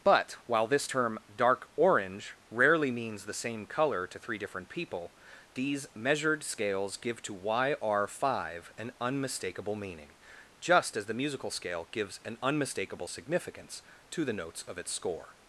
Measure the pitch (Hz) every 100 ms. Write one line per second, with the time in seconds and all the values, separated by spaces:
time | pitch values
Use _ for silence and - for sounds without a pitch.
0 | 196 147 - - - 113 110 143 - 131
1 | 117 107 - - 123 127 - - 180 139
2 | 95 98 - - - 110 135 165 143 120
3 | 117 104 98 - 120 113 101 - 156 98
4 | 92 - - 107 98 92 92 175 170 92
5 | 85 - - - - - 135 139 139 104
6 | 123 151 156 151 - - 104 98 98 -
7 | 120 113 - 98 98 113 131 147 107 104
8 | 101 - 139 113 82 85 - - 113 -
9 | 120 139 135 - 92 - 101 107 98 82
10 | 73 - - - - - - 175 - 113
11 | 101 113 147 135 104 - 92 85 82 113
12 | 98 - 110 113 127 151 135 - 98 98
13 | 87 - 85 170 - 92 92 - - -
14 | - - 139 104 82 - - 90 - -
15 | 101 80 65 -